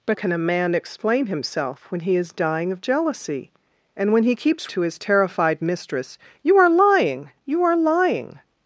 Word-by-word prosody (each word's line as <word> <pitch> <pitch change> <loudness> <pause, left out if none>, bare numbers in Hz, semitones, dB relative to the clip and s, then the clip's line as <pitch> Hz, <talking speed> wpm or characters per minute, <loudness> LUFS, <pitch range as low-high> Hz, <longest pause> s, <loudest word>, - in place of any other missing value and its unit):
But 220 -1 -1
can 205 -4 -2
a 170 - -2
man 175 +1 0
explain 235 +8 -1
himself 145 -5 -6
when 180 -2 -5
he 185 +1 0
is 175 -1 -4
dying 165 +1 -2
of 185 - -11
jealousy, 295 +6 -3 0.4
and 200 +2 0
when 225 0 +5
he 245 +1 +2
keeps 315 +8 -2
to 185 - -3
his 170 -1 -4
terrified 185 -5 +1
mistress, 165 -6 -5 0.2
'You 360 +7 +5
are 360 -2 +8
lying! 340 - +3
you 310 +5 -1
are 340 0 +3
lying!' 335 +2 +1
195 Hz, 180 wpm, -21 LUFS, -, 0.4 s, are